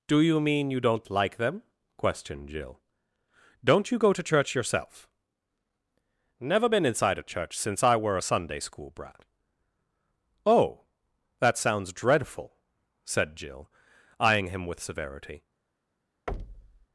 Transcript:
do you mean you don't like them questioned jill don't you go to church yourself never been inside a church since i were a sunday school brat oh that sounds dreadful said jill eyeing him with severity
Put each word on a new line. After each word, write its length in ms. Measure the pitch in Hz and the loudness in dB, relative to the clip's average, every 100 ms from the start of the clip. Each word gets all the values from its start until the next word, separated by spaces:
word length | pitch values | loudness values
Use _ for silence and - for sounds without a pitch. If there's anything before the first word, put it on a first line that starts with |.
| - | 2
do 140 | 151 | 4
you 180 | 165 156 | 4 2
mean 320 | 151 147 139 | 2 0 0
you 80 | 131 | 0
don't 320 | 120 113 - | 2 0 -2
like 260 | 98 98 - | 0 0 -2
them 260 | 117 196 _ _ _ - | -4 -4 _ _ _ -4
questioned 520 | 101 82 - 71 71 | -2 -2 -10 -12 -10
jill 320 | 76 65 - _ _ _ _ _ _ _ _ | -10 -10 -16 _ _ _ _ _ _ _ _
don't 280 | 123 170 202 | 4 4 4
you 80 | 240 | 2
go 140 | 214 | 2
to 100 | 185 | 2
church 320 | - 151 135 | 2 0 2
yourself 540 | 131 - 85 - - - _ _ _ _ _ _ _ _ _ _ _ _ _ | -2 -2 -4 -4 -20 -20 _ _ _ _ _ _ _ _ _ _ _ _ _
never 300 | 123 208 233 | -2 0 2
been 180 | 214 143 | 2 2
inside 320 | 110 104 87 | 2 0 0
a 60 | |
church 340 | - - 80 - | -6 -8 -6 -6
since 260 | 113 98 | -6 2
i 120 | 123 117 | 4 4
were 220 | 107 92 | 2 -2
a 60 | |
sunday 380 | - 110 82 73 | 0 -4 -2 -8
school 320 | - - 71 | -10 -14 -16
brat 340 | - 69 - _ _ _ _ _ _ _ _ _ _ _ _ 208 | -16 -18 -20 _ _ _ _ _ _ _ _ _ _ _ _ 4
oh 380 | 226 85 60 _ _ _ _ _ _ | 4 4 -2 _ _ _ _ _ _
that 180 | 123 - | 2 2
sounds 360 | 123 104 90 | 0 0 -4
dreadful 640 | 87 113 151 - - 69 _ _ _ _ _ | -2 2 2 2 -12 -16 _ _ _ _ _
said 300 | - - 82 | -6 -2 -2
jill 360 | 78 73 67 76 _ _ _ _ _ | -6 -14 -16 -20 _ _ _ _ _
eyeing 280 | 113 107 92 | 2 2 0
him 180 | 95 | -6
with 180 | 87 90 | -8 -10
severity 600 | - 85 73 71 - 73 _ _ _ _ _ _ _ _ - - - - - _ _ | -10 -8 -10 -10 -16 -18 _ _ _ _ _ _ _ _ -10 -10 -12 -18 -20 _ _